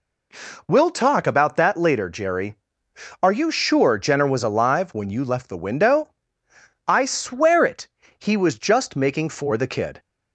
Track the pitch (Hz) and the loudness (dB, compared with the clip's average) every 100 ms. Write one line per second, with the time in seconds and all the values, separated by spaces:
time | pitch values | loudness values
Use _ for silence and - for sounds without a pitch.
0 | _ _ _ - - - - 214 339 - | _ _ _ -20 -20 -18 2 4 4 2
1 | 254 247 - 117 147 - 170 185 170 123 | 2 2 2 2 2 2 0 2 0 0
2 | 92 82 95 92 101 - _ _ _ - | -2 -6 -4 -4 -6 -10 _ _ _ -20
3 | - - 185 208 320 - - 302 170 107 | -20 0 0 2 -2 -4 0 2 2 2
4 | 147 143 143 135 113 104 120 151 190 107 | 0 0 2 0 -2 0 0 0 -4 -6
5 | 101 107 135 127 - 90 95 135 214 294 | -6 -6 -4 -6 -6 -10 -6 0 2 2
6 | 302 _ _ _ _ _ _ _ - 202 | -2 _ _ _ _ _ _ _ -2 0
7 | 262 - - 247 320 339 - - - _ | 0 -6 -10 0 4 4 2 -2 -20 _
8 | _ _ - 214 180 113 - 233 - 139 | _ _ -2 0 0 -2 0 0 0 -2
9 | 135 139 156 - 143 113 131 - 80 - | -2 -2 -6 -6 -4 -2 -2 -4 -6 -10
10 | _ _ _ | _ _ _